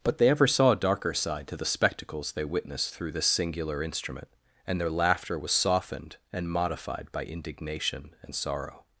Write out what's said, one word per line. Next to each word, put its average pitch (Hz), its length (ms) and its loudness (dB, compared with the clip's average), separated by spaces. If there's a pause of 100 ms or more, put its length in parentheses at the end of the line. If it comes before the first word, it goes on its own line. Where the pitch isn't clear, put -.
But - 140 0
they 120 120 8
ever 143 180 8
saw 131 240 6
a 95 140 2
darker 92 280 2
side 76 340 -4
to 85 100 -8
the - 80 -4
spectacles - 680 -2
they 78 140 -2
witnessed 73 480 -4
through 82 180 -6
this - 160 0
singular 78 560 0
instrument, - 460 -6 (360)
and 90 160 -2
their 85 80 0
laughter 85 480 2
was 73 140 -4
softened - 680 0 (160)
and 87 160 -2
modified 85 640 -4
by 73 140 -4
indignation 76 1000 -6
and - 100 -12
sorrow. 71 520 -6 (160)